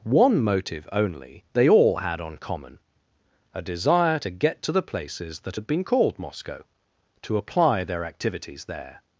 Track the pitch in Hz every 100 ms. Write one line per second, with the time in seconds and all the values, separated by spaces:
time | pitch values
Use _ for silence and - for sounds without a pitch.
0 | 110 139 262 196 110 95 - 78 73 104
1 | 104 76 64 67 _ 120 135 208 120 92
2 | 92 82 80 78 - 82 65 67 _ _
3 | _ _ _ _ _ 95 87 87 110 175
4 | 170 160 95 90 151 - - 180 180 92
5 | 73 - 82 80 98 104 107 156 185 254
6 | 156 - 78 - - 69 - _ _ _
7 | _ _ - 107 - 180 160 104 87 87
8 | 82 - 117 90 - 69 - 80 67 -
9 | _